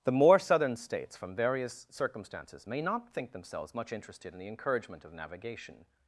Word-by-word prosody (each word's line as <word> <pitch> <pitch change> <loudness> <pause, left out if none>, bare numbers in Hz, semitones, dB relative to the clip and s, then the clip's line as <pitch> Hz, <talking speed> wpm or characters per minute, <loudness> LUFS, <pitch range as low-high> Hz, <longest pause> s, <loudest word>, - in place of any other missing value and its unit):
The 130 - +2
more 145 +9 +10
Southern 165 -9 +3
States, 120 +1 -7
from 90 +1 -11
various 125 +2 -1
circumstances, - - -7
may 135 +5 -4
not 235 +7 -3
think 125 -1 -7
themselves 90 -1 -10
much - - -6
interested - - -11
in 90 - -16
the 95 - -12
encouragement 110 +2 -3
of - - -18
navigation. 90 +8 -12
120 Hz, 180 wpm, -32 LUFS, 95-145 Hz, -, more